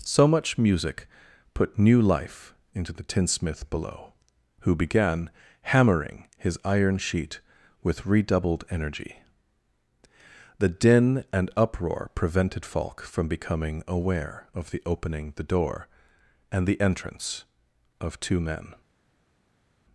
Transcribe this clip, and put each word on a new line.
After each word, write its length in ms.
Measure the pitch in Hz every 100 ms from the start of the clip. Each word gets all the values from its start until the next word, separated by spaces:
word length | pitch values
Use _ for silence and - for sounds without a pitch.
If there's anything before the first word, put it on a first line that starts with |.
So 240 | - - 147
much 300 | 160 - -
music 500 | 110 90 82 - - - - _ _
put 240 | - 95 -
new 240 | 107 120
life 520 | 104 78 - - - _ _
into 200 | - 85
the 100 | 78
tinsmith 680 | - - 90 - 82 78 -
below, 440 | 85 - - - _ _ _ _ _
who 140 | -
began 560 | 82 85 110 98 82 85 _ - _
hammering 640 | - 131 123 85 71 - - _
his 220 | 92 85
iron 340 | 98 101 95 95
sheet 420 | - 87 71 - _ _ _ _
with 240 | 87 80 95
redoubled 580 | 104 101 92 87 82 -
energy. 520 | 85 76 - - - _ _ _ _ _ _ _ _ _ _ - - - _
The 100 | 98
din 560 | 85 117 120 123 131 -
and 180 | 95 90 -
uproar 540 | 113 - 85 - -
prevented 500 | - 85 90 92 -
Falk 360 | - - - -
from 260 | - - 80
becoming 560 | 82 - 82 80 78 -
aware 600 | 90 90 87 71 - -
of 160 | - 85
the 100 | - -
opening 460 | 85 85 78 76 -
the 60 |
door 440 | 80 92 76 - - _ _ _ _ _ _
and 160 | 98 90
the 140 | 98
entrance 640 | 98 87 - - - - - _ _ _ _ _
of 200 | 82 -
two 200 | - 90
men. 340 | 80 78 - - _ _ _ _ _ _ _ _ _ _ _